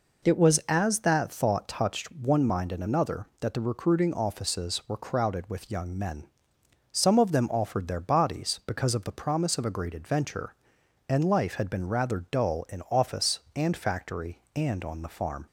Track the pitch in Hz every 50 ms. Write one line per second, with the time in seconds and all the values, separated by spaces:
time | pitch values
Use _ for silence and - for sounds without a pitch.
0 | _ _ _ _ _ 170 160 135 170 160 156 156 - - 156 170 196 226 214 -
1 | - 170 160 156 123 - - - - 113 101 98 - - - - 113 101 - -
2 | - - - 151 117 123 147 147 139 113 95 90 92 87 92 87 90 101 123 165
3 | 156 - - - 104 _ _ _ - 113 - 127 110 120 120 - - 170 170 165
4 | 180 175 143 - 110 104 - - 101 - - 98 87 87 - - - - 104 -
5 | - - - 127 117 110 92 90 87 - 101 - - - 107 90 87 87 92 92
6 | 101 92 78 73 67 _ _ _ _ _ _ _ _ _ _ _ _ _ - -
7 | - 185 214 240 233 190 156 131 120 - - 117 107 - - 104 90 85 90 85
8 | 90 - 139 160 165 120 90 - - - - - _ - - - 135 127 113 117
9 | - - - - - 147 151 160 170 165 - - 120 113 95 101 87 87 82 80
10 | 78 - 143 151 143 - - - - - _ _ _ _ _ _ _ _ _ _
11 | _ - 135 139 156 180 202 185 113 90 - - 104 92 104 95 90 90 110 120
12 | 127 123 113 92 90 _ - 131 117 90 78 82 - - - 87 - - - 127
13 | 127 - - 101 - - - - _ - _ 143 151 165 170 - - - 90 92
14 | - - - 90 82 85 87 _ _ _ _ 143 156 143 104 92 90 80 80 80
15 | 82 - - - 98 85 73 71 73 _